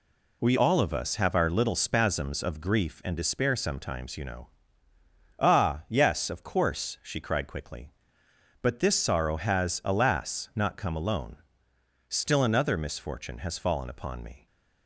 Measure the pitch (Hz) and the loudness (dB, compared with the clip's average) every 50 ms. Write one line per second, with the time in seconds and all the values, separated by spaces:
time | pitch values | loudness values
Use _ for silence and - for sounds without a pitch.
0 | _ _ _ _ _ _ _ _ 117 123 127 - 120 151 185 165 104 76 78 64 | _ _ _ _ _ _ _ _ 2 2 4 6 4 4 4 4 2 2 0 -2
1 | 58 - - - 101 92 90 90 85 82 85 107 120 117 90 - - - - 117 | -2 -4 -2 0 0 2 4 4 4 4 4 2 2 2 0 -2 -2 0 2 2
2 | 113 101 - - 71 69 71 - - 87 78 76 80 92 107 113 90 76 - - | 2 2 0 -2 -4 -4 -4 -2 -4 -4 -4 -4 -2 0 2 2 2 0 -4 -6
3 | - 92 85 76 76 - - - 131 139 131 - - 85 69 67 - - 67 62 | -6 -4 -4 -2 -2 -4 -2 -2 0 0 0 -2 -2 -4 -6 -6 -6 -8 -8 -8
4 | 64 65 - 78 71 65 58 60 62 - _ _ _ _ _ _ _ _ _ _ | -8 -10 -10 -8 -8 -8 -10 -12 -14 -18 _ _ _ _ _ _ _ _ _ _
5 | _ _ _ _ _ _ _ - - 170 175 143 110 82 71 76 - _ 113 127 | _ _ _ _ _ _ _ 2 4 4 6 6 4 2 0 -4 -8 _ 4 4
6 | 147 110 78 - - - 90 - _ - - 185 170 95 - - - - - _ | 4 4 4 0 -4 -6 -6 -8 _ -2 0 2 2 2 0 -2 -8 -10 -12 _
7 | _ - - 82 - - 80 73 69 - - 71 - - 67 60 64 71 _ _ | _ -10 -10 -10 -4 0 0 0 0 -2 -8 -10 -10 -10 -14 -14 -14 -16 _ _
8 | _ _ _ _ _ _ _ _ _ _ _ _ - 123 120 - - 196 202 - | _ _ _ _ _ _ _ _ _ _ _ _ 0 0 2 4 2 2 2 2
9 | - - 98 82 80 78 78 76 87 104 98 92 92 87 - - - 101 95 104 | 0 2 2 2 2 2 0 0 0 0 2 2 2 0 -2 -4 -2 0 2 2
10 | 123 131 95 67 - - - - - - _ 107 104 95 - - - 87 80 80 | 4 2 2 0 -4 -6 -10 -10 -10 -6 _ -2 -2 -2 -2 -4 -4 -4 -2 -2
11 | 80 104 110 80 62 55 - - - _ _ _ _ _ _ _ _ _ _ _ | -2 -2 -2 -2 -4 -8 -14 -18 -20 _ _ _ _ _ _ _ _ _ _ _
12 | _ _ - - - - 151 139 131 113 110 123 143 143 110 82 78 71 - - | _ _ -8 -6 -2 0 2 2 4 4 4 2 2 2 0 -2 -2 -4 -6 -8
13 | - 80 67 - - - 62 57 69 85 - - - 90 82 69 65 60 60 - | -8 -8 -8 -8 -8 -10 -10 -8 -8 -8 -8 -2 0 0 0 0 -4 -8 -10 -10
14 | - 69 62 60 57 58 60 - _ _ _ _ _ _ _ _ _ | -10 -8 -8 -8 -12 -14 -16 -18 _ _ _ _ _ _ _ _ _